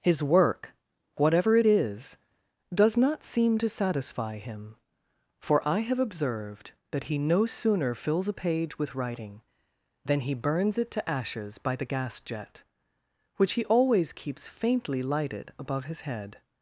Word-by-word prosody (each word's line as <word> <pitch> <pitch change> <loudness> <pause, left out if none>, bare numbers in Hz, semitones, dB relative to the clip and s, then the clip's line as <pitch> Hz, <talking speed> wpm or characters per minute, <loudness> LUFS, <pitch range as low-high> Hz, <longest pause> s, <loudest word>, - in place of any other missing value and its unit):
"His 165 -4 +3
work, 170 +4 +4 0.4
whatever 170 +9 +4
it 230 -1 +6
is, 130 - +2 0.6
does 210 +4 +5
not 275 +6 +3
seem 230 -1 +2
to 225 0 +1
satisfy 135 - -2
him; 105 -1 -12 0.6
for 150 0 +2
I 160 +8 +2
have 250 +3 -1
observed 125 - -4 0.2
that 140 -2 -3
he 150 -2 -2
no 170 +9 +3
sooner 200 - 0
fills 160 - -2
a 205 - -1
page 165 -4 -3
with 145 -3 -4
writing, 120 -5 -7 0.6
than 145 0 +1
he 140 +3 -2
burns 170 - 0
it 235 0 -1
to 215 -6 -4
ashes 115 -7 -4
by 130 -1 -2
the 140 - -5
gas 130 -3 -4
jet, - - -11 0.8
which 195 -1 +4
he 235 - -1
always 225 - +4
keeps 140 -3 -8
faintly 230 - -1
lighted 145 +2 -3
above 135 -1 -5
his 165 +1 -7
head." 110 -8 -8
150 Hz, 155 wpm, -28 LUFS, 130-210 Hz, 0.8 s, it